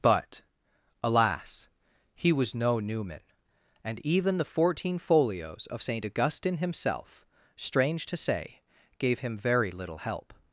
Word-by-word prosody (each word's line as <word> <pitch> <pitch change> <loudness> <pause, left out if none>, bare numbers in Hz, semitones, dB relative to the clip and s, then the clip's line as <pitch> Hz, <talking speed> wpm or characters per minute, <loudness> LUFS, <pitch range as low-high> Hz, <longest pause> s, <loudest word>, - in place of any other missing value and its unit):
But, - - +3 0.6
alas! 115 -2 +2 0.5
he 170 -1 +4
was 130 -6 0
no 120 0 +2
Newman; 105 -6 -5 0.6
and 110 +2 -6
even 185 +4 +2
the 160 - +1
fourteen 180 +3 +1
folios 115 - +2
of - - -3
Saint 115 -2 -1
Augustine 155 - 0
himself, 175 -1 -2 0.3
strange 150 +5 +1
to 175 - -3
say, - - -1 0.4
gave 125 -2 +2
him 120 -4 -4
very 120 -3 +2
little 90 -3 -9
help. - - -7
120 Hz, 130 wpm, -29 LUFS, 110-165 Hz, 0.6 s, he